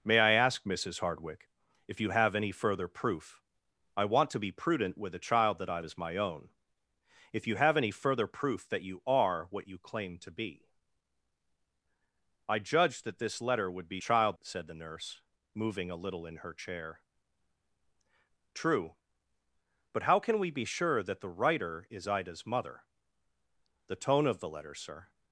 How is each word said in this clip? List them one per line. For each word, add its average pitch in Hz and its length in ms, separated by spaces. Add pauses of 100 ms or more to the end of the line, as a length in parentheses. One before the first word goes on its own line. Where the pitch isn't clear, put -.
May 110 140
I 110 140
ask, 123 340
Missus 92 340
Hardwick, 80 500 (380)
if 95 140
you 107 80
have 110 260
any 104 160
further 95 360
proof. - 540 (540)
I 101 100
want 127 260
to 120 80
be 101 120
prudent 117 460
with 95 160
a 90 60
child 110 400
that 95 100
I 87 140
as 78 140
my 85 200
own, 90 320 (800)
if 113 160
you 107 80
have 151 220
any 117 120
further 117 380
proof - 400
that 92 160
you 92 220
are 95 440
what 98 180
you 92 120
claim 92 400
to - 100
be?" 85 380 (1800)
"I 107 120
judged 147 460
that 107 120
this 113 240
letter 113 300
would 90 160
be 92 140
child," 110 440
said 85 240
the 82 80
nurse; 80 480 (320)
moving 98 380
a 85 100
little 90 240
in 82 120
her 85 140
chair. 82 520 (1500)
"True; 110 400 (960)
but 110 180
how 190 100
can 214 200
we 185 100
be 135 160
sure 147 380
that 95 160
the 98 100
writer 87 640
is 98 160
Ida's 92 360
mother?" 113 440 (1000)
"The 92 100
tone 143 300
of 107 140
the 82 100
letter, 76 240
sir. - 380 (200)